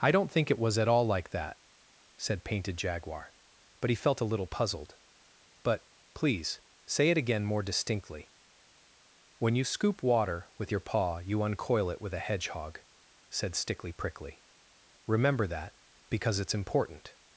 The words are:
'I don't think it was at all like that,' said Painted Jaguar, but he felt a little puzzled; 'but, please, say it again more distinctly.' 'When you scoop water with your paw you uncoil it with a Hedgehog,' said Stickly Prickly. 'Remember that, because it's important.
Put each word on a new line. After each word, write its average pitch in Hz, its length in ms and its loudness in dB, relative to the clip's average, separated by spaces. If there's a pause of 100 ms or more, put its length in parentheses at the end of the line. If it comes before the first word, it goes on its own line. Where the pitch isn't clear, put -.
'I 135 80 6
don't 190 200 2
think 156 180 2
it 135 100 4
was 113 180 4
at 110 100 4
all 120 180 6
like 98 240 0
that,' 80 300 -6 (580)
said - 260 -4
Painted 95 340 -4
Jaguar, 82 560 -6 (460)
but 123 100 0
he 120 60 4
felt 139 260 0
a 120 40 2
little 104 220 -2
puzzled; 92 500 -4 (640)
'but, - 280 -2 (240)
please, 104 460 -2 (260)
say 151 240 2
it 165 80 4
again 113 260 0
more 104 180 0
distinctly.' 95 720 -4 (1040)
'When 117 180 4
you 131 80 2
scoop - 380 0
water 107 460 2 (100)
with 104 140 -4
your 101 100 0
paw 90 380 0
you 101 240 0
uncoil 104 480 0
it 87 120 -6
with 95 120 -4
a 85 100 -4
Hedgehog,' 82 580 -6 (480)
said 92 260 -4
Stickly 92 360 -4
Prickly. - 500 -10 (640)
'Remember 117 400 4
that, 82 280 -6 (360)
because 101 300 0
it's - 140 -4
important. 101 600 -2 (220)